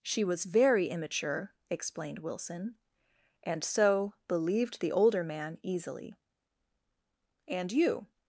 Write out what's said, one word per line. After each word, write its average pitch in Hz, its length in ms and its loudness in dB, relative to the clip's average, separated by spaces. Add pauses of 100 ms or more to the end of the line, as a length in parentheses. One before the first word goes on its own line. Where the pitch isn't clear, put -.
"She - 220 -2
was 180 220 0
very 208 440 4
immature," 160 640 -4 (160)
explained 156 500 -6
Wilson, 170 560 -8 (680)
"and 160 200 -4
so 202 500 2 (140)
believed 180 520 0
the 170 120 0
older 202 320 6
man 156 400 -6
easily." 175 500 -6 (1300)
"And 180 240 -4
you?" 254 340 2 (220)